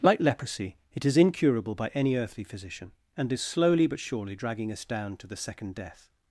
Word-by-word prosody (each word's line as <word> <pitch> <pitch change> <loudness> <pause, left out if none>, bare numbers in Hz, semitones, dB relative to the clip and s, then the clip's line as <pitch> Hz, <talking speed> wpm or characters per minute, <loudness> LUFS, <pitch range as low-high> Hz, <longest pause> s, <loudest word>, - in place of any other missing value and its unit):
Like 190 +3 +7
leprosy, 125 - -1 0.2
it - - -6
is 140 0 +4
incurable 150 - +5
by 110 +1 -4
any 135 -2 +2
earthly 115 -2 -4
physician, 95 -2 -13 0.2
and 130 -3 -3
is 130 - -1
slowly 170 -1 +4
but - - -2
surely 100 -6 -6
dragging 110 +1 -5
us 105 - -8
down 105 -4 -6
to - - -17
the - - -11
second 95 -3 -8
death. - - -14
115 Hz, 200 wpm, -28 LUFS, 105-140 Hz, 0.2 s, Like